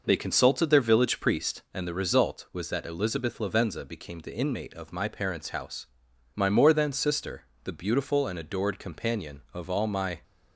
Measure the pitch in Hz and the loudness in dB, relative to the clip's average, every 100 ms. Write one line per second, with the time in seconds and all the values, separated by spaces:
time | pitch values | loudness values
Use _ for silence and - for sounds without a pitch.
0 | - 98 - - 127 139 160 147 113 113 | 2 0 2 4 4 4 4 4 6 4
1 | 123 - 127 82 - - _ 95 87 87 | 4 2 0 0 -4 -8 _ -6 -4 -2
2 | 90 127 82 - - 90 85 87 - 85 | 2 4 2 -2 -10 -8 -4 -6 -4 -2
3 | 113 123 120 - 101 110 117 82 69 80 | -2 0 -4 -4 0 0 0 -2 -10 -12
4 | - 85 - 73 143 101 - 82 85 95 | -10 -10 -8 -4 -2 -2 -6 -10 -8 -6
5 | 104 - 98 85 - 76 65 - - _ | -6 -4 -4 -4 -6 -8 -8 -14 -16 _
6 | _ _ _ - 98 107 147 151 147 139 | _ _ _ 0 4 6 6 4 0 0
7 | 147 - - 67 _ _ - 78 92 123 | -2 -2 -6 -12 _ _ -10 -6 0 0
8 | 135 143 127 90 80 92 101 - 95 80 | 2 0 0 -4 -4 -2 -2 -2 -10 -4
9 | 113 113 78 71 - 90 85 92 107 98 | -2 -2 -6 -12 -10 -10 -2 -2 0 0
10 | 95 87 _ _ _ | -2 -6 _ _ _